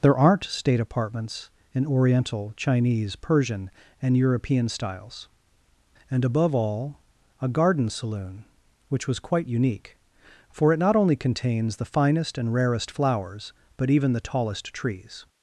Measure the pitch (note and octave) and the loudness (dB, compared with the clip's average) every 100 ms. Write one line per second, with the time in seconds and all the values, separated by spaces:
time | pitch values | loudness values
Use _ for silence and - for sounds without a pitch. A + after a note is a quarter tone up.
0 | C#3+ B2+ D3 F#3+ - - - A#2+ A2+ - | 6 6 6 6 -2 -4 0 0 0 -4
1 | G#2+ A#2 A2 - - _ _ B2+ D3 C3 | -4 -6 -8 -10 -18 _ _ -4 0 4
2 | B2+ B2+ B2+ A2 G#2 - - B2 B2 A2+ | 4 4 0 -4 -8 -6 0 2 2 0
3 | G#2 - - D#3 A#2+ G#2 F#2+ - - _ | -2 -6 2 2 2 -6 -10 -14 -20 _
4 | C3 B2+ C3 B2 - C3 A#2 - G#2 F#2+ | 0 2 2 0 0 0 0 -4 -8 -10
5 | G#2+ - - _ _ _ _ _ _ _ | -16 -20 -20 _ _ _ _ _ _ _
6 | _ B2+ B2 C3 E3+ C3 G#2+ G#2+ C#3 D3 | _ -2 0 2 2 0 -2 -4 -8 -12
7 | _ _ _ _ B2+ C#3 E3+ D#3+ A2+ - | _ _ _ _ -4 2 2 2 -2 -4
8 | A2+ G#2+ F#2 F#2+ - _ _ _ _ C3+ | -6 -6 -10 -14 -18 _ _ _ _ -4
9 | - B2 - E3+ B2+ A#2 C3 G2+ - _ | -4 -6 -2 -4 -2 0 0 -2 -12 _
10 | _ _ - - _ - D3+ D#3+ F#3 A3 | _ _ -20 -20 _ 0 2 4 2 4
11 | F#3+ C#3+ B2+ A2+ B2+ A2+ A2+ G#2 A#2 D3+ | 4 2 0 0 -2 0 -2 -4 -4 2
12 | C#3+ D#3+ D#3+ - A#2 A#2+ B2+ A#2 - - | 2 2 -2 -4 -2 2 2 0 -4 -2
13 | C#3+ A#2 F2+ G#2 - _ _ - C3 C#3+ | 0 0 -6 -14 -18 _ _ -4 2 2
14 | C3+ A#2+ - C3 A2 G2 - - B2+ F#2 | 2 0 -2 -2 -2 -4 -10 -8 -6 -8
15 | A2 - - _ | -14 -20 -20 _